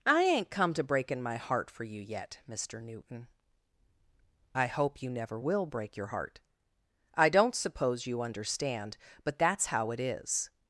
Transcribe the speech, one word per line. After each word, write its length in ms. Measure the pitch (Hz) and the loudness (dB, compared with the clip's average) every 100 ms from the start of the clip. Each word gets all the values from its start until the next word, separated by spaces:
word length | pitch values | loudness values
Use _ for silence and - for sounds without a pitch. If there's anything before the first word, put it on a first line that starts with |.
I 180 | - 311 | 4 4
ain't 260 | 370 311 180 | 6 4 0
come 240 | 196 180 | 0 2
to 100 | 165 | 2
breaking 380 | 139 139 131 127 | 2 0 0 -4
my 160 | 120 113 | -4 -6
heart 320 | - 123 - | -2 -2 -2
for 140 | - | -10
you 180 | 113 107 | -10 -8
yet, 380 | 101 104 - - - | -8 -8 -8 -14 -12
Mister 340 | 110 - 113 | -10 -8 -10
Newton." 460 | 113 113 - 120 120 _ _ _ _ _ _ _ _ _ _ _ _ | -12 -14 -12 -14 -14 _ _ _ _ _ _ _ _ _ _ _ _
"I 100 | 131 | -2
hope 380 | 123 - 143 - | -2 0 -2 -2
you 80 | 131 | -6
never 280 | 120 113 113 | -6 -6 -4
will 300 | 135 202 170 | -2 -2 -2
break 320 | 127 107 - | -6 -6 -8
your 160 | 101 | -6
heart." 300 | 104 71 - _ _ _ _ _ _ _ | -4 -6 -10 _ _ _ _ _ _ _
"I 160 | - 160 | 4 8
don't 260 | 180 233 - | 8 6 2
suppose 500 | 175 - 131 120 123 | -4 0 0 0 -2
you 140 | 120 | -4
understand, 760 | 117 104 107 - 143 117 104 - - - | -4 -4 -6 -2 -2 -4 -6 -12 -20 -6
but 140 | - 143 | -6 2
that's 300 | 165 196 - | 2 2 -2
how 240 | 113 113 | 0 0
it 100 | 117 | -2
is. 480 | 127 110 - - - _ | -2 -4 -4 -4 -4 _